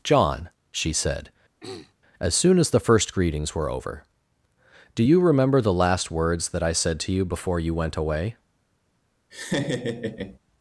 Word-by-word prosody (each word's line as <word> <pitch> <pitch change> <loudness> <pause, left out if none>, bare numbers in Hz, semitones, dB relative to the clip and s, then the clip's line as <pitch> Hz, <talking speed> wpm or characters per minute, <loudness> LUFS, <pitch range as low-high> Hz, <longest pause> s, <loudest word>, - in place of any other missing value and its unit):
'John,' - - +2 0.2
she 80 - -2
said, 75 - -2 0.9
as - - -2
soon 180 +2 +6
as 165 - +3
the 125 - +5
first 110 -6 +3
greetings 80 -4 -2
were - - -2
over, - - -9 0.9
'do 115 - +1
you 155 +10 +6
remember 135 -6 +4
the 105 - +2
last 90 0 +1
words 85 +2 -1
that 90 -1 -5
I 80 0 0
said 80 -1 0
to 95 - -3
you 95 +1 0
before 90 0 -4
you 85 0 -3
went 80 -1 -4
away?' 80 +9 -3
90 Hz, 145 wpm, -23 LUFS, 80-115 Hz, 0.9 s, soon